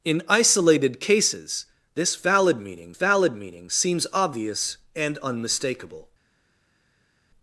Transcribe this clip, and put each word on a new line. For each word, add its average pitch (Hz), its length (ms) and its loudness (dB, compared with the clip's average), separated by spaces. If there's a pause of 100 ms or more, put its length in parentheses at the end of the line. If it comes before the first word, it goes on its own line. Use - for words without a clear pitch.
In 156 240 0
isolated 165 720 4
cases 107 640 0 (300)
this 175 200 -2
valid 185 460 2
meaning 87 340 -14
valid 185 460 2
meaning 90 340 -16
seems 175 420 -2
obvious 120 680 -4 (160)
and 151 240 -4
unmistakable. 117 920 -6 (1300)